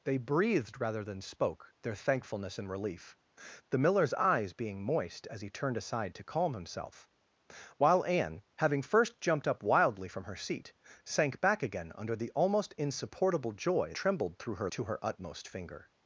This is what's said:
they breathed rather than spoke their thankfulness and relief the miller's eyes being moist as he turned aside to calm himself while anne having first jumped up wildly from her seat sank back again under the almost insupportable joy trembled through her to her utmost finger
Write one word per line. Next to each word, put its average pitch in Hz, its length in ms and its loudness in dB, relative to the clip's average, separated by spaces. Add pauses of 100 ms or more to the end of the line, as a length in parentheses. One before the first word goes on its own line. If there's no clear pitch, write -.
they 135 140 0
breathed 143 640 2
rather 110 220 -2
than 98 180 -6
spoke - 640 -2
their 117 100 -4
thankfulness 104 640 -2
and 104 100 -6
relief 95 520 -6 (500)
the - 80 2
miller's 160 380 6
eyes 131 360 2
being 98 320 -6
moist 110 440 -2
as 110 140 -10
he 101 100 -8
turned 131 260 -2
aside 104 380 -4
to - 80 -14
calm 160 320 0
himself - 520 -10 (680)
while 165 280 6
anne 101 360 0 (160)
having 143 240 2
first 220 400 2
jumped 156 260 2
up 135 140 0
wildly 107 460 4
from 95 160 -8
her 92 120 -10
seat - 380 -8 (320)
sank 147 340 0
back 202 220 2
again 90 320 -4
under 107 220 -4
the 113 160 -6
almost 196 480 2
insupportable 143 720 0
joy 107 420 0
trembled 95 460 -2
through 110 160 -6
her 90 160 -2
to 101 180 -4
her 107 180 -4
utmost 92 460 -6
finger 78 420 -12 (160)